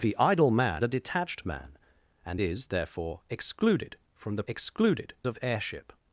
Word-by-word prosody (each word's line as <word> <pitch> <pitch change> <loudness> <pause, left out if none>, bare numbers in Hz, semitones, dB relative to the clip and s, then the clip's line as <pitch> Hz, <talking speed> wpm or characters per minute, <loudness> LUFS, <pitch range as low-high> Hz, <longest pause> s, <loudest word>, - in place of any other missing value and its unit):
The 110 -3 +1
idle 170 -8 +7
man 120 +1 +3
a - - +5
detached 175 +8 -2
man, 70 -8 -8 0.5
and 90 +2 -6
is, 100 +6 -1
therefore, 85 -2 -4
excluded - - +1 0.2
from 105 -1 -7
the 105 - -2
excluded 200 - +1
of 120 - -3
heirship. 115 -4 -3
115 Hz, 145 wpm, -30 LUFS, 95-130 Hz, 0.5 s, idle